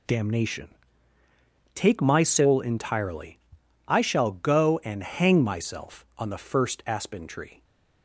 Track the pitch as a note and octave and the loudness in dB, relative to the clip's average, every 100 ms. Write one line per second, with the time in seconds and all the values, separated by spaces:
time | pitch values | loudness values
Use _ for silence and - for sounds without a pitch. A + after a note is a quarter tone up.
0 | - A#2 G#2+ A#2 A2 - - _ _ _ | -2 -2 0 -2 -2 -6 -14 _ _ _
1 | _ _ _ _ _ _ _ - F#3+ A#3+ | _ _ _ _ _ _ _ 2 2 4
2 | C3+ D3+ D#3+ - C#3+ C3 B2 A2+ - A2+ | 4 4 4 4 4 4 0 -4 -2 -4
3 | G2 D#2+ - - _ - _ _ - F#3 | -4 -8 -14 -20 _ -20 _ _ -2 0
4 | A#3 D#3 A2+ F#2 - D3+ D#3 D#3+ A2 G2+ | 2 0 0 -2 0 2 2 0 -4 -8
5 | - - F3+ F#3 A2+ F2 - E2 - - | -10 0 4 4 2 -2 -8 -12 -14 -20
6 | _ - A2 F#2+ - C#3 B2 - - G#2+ | _ -10 -8 -8 -4 -2 -2 -4 -6 -8
7 | - F#2+ D#2+ - D#2 - _ _ _ _ | -8 -12 -12 -14 -16 -18 _ _ _ _